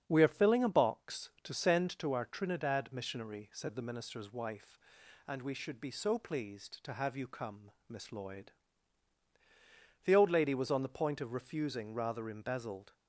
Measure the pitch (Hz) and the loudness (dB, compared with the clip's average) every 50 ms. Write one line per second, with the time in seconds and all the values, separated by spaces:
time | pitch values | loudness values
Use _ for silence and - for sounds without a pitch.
0 | _ _ 156 156 160 151 - - 202 208 233 247 254 220 170 156 123 110 - _ | _ _ 8 8 8 8 8 4 6 6 6 4 4 4 6 6 4 4 2 _
1 | _ - - - - - _ _ _ - 135 - - 185 170 175 180 175 - - | _ -12 -10 -10 -10 -14 _ _ _ -10 -8 0 4 4 4 4 2 0 -4 -4
2 | - 147 135 123 117 - - - 196 180 180 160 151 143 135 135 131 - 131 127 | -2 -2 0 0 -2 -4 -6 -6 -4 -4 -2 -2 0 0 0 0 -2 -4 -8 -8
3 | 117 - - 123 113 110 104 104 107 - - - - 107 107 123 120 120 120 120 | -6 -6 -6 -8 -8 -8 -8 -10 -12 -12 -12 -8 -8 -8 -6 -6 -6 -6 -6 -8
4 | 113 - - 120 104 101 113 123 117 110 110 98 - - - _ _ - - - | -8 -8 -10 -10 -10 -8 -8 -6 -6 -6 -6 -8 -14 -20 -20 _ _ -20 -20 -20
5 | - - - - _ - 139 135 123 139 135 - - - 139 113 147 135 - - | -20 -20 -20 -18 _ -8 -8 -6 -6 -6 -6 -6 -8 -10 -10 -8 -10 -10 -8 -2
6 | - 208 233 226 - - 165 135 107 101 101 101 - - - - - - 120 113 | 0 0 0 0 -2 -4 -4 -4 -4 -6 -10 -14 -14 -16 -16 -14 -10 -10 -6 -2
7 | 135 139 120 135 127 123 - - 123 110 101 101 104 101 _ _ _ _ 117 101 | -4 -4 -2 -4 -8 -8 -6 -8 -8 -8 -8 -12 -18 -20 _ _ _ _ -14 -12
8 | - - - 104 98 95 95 98 98 - _ _ _ _ _ _ _ _ _ _ | -12 -10 -10 -8 -8 -8 -10 -10 -12 -16 _ _ _ _ _ _ _ _ _ _
9 | _ _ _ _ _ _ _ _ _ _ _ _ - - - - - _ _ _ | _ _ _ _ _ _ _ _ _ _ _ _ -20 -20 -20 -20 -20 _ _ _
10 | _ - 190 202 202 175 170 165 151 143 139 127 131 120 147 131 135 127 - - | _ 6 8 8 8 8 6 4 4 4 2 0 2 0 2 0 0 -2 -2 -2
11 | 160 147 147 - 139 113 120 123 - - - 156 151 143 123 123 107 107 110 117 | -2 -2 0 -2 -6 -4 -4 -6 -6 -4 -4 -2 -2 -2 -2 -4 -6 -6 -4 -2
12 | 117 117 113 117 113 110 104 107 104 123 127 127 117 113 98 95 101 - _ _ | -2 -2 -2 -4 -6 -6 -8 -6 -4 -4 -4 -4 -4 -6 -8 -8 -10 -18 _ _
13 | _ | _